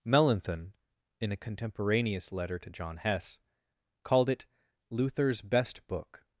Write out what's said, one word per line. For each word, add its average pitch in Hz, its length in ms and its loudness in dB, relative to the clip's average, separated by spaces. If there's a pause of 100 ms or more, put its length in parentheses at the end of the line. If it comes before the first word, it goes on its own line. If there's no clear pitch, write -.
Melanchthon, 104 720 2 (440)
in 107 120 -2
a 101 60 -4
contemporaneous 107 920 -2
letter 90 260 -4
to 85 120 -12
John 82 280 -8
Hess, 98 420 -2 (640)
called 127 260 4
it - 180 -4 (420)
Luther's 131 520 0
best 120 460 0
book. - 380 -8 (160)